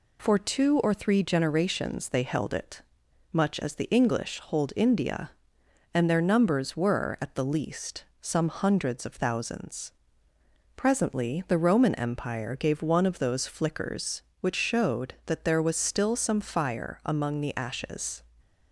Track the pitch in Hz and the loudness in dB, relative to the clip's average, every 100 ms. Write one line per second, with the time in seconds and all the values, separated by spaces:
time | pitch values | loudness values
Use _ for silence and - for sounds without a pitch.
0 | _ _ - 208 - - 277 294 214 202 | _ _ 2 2 0 0 4 4 2 0
1 | - 196 170 170 160 156 185 - - - | 2 2 4 2 4 2 0 -2 -4 -4
2 | - 127 131 123 107 90 - - _ _ | -2 -2 0 -2 -2 -4 -6 -20 _ _
3 | _ _ _ 165 151 - 151 - 208 233 | _ _ _ 0 0 -2 -8 -6 0 4
4 | 247 135 - - - 156 139 - 233 208 | 4 2 -4 -10 -4 -2 -2 0 2 2
5 | 127 - 147 _ _ _ _ _ _ 175 | 0 -4 -10 _ _ _ _ _ _ 0
6 | 170 165 175 226 214 139 135 - 196 156 | 4 2 4 4 4 2 -2 -2 0 0
7 | - - 143 - 135 151 - - - - | -2 -6 -6 -4 -2 -2 -4 -10 -12 -14
8 | - _ - 170 165 - 196 196 135 123 | -20 _ -2 0 0 0 2 2 0 -4
9 | 127 - 127 117 117 - - - - _ | -10 -4 -2 -2 -6 -10 -10 -12 -14 _
10 | _ _ _ _ _ _ _ - 262 269 | _ _ _ _ _ _ _ 0 2 2
11 | 156 131 117 151 185 165 175 214 240 110 | 0 0 -2 -4 0 2 4 6 4 4
12 | 120 120 120 113 110 135 156 151 156 170 | -2 -4 -6 -6 -6 -2 0 0 2 4
13 | 190 175 127 127 - - 156 - - - | 2 2 -2 0 -6 -2 -4 -2 -6 -6
14 | - - _ _ 185 - - 226 190 113 | -6 -8 _ _ -4 -2 -2 0 0 0
15 | 127 - - 160 - 160 160 165 - - | -6 -12 -6 -2 2 2 2 0 -2 0
16 | 208 240 - 214 - 175 139 117 - - | 0 0 0 -2 0 -2 -2 -4 -8 -8
17 | - 151 147 147 147 - 123 - - - | -4 -2 -2 -2 -4 -4 -6 -8 -10 -8
18 | - - - _ _ _ _ | -8 -10 -18 _ _ _ _